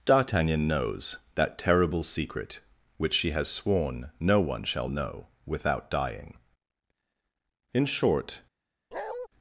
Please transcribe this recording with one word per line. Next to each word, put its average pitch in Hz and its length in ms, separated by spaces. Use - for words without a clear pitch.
D'Artagnan 80 640
knows 62 520
that - 240
terrible 87 420
secret - 580
which 78 160
she - 180
has 76 180
sworn 67 600
no 101 200
one 65 240
shall 62 260
know 62 400
without 67 300
dying. 60 440
In 135 100
short 90 560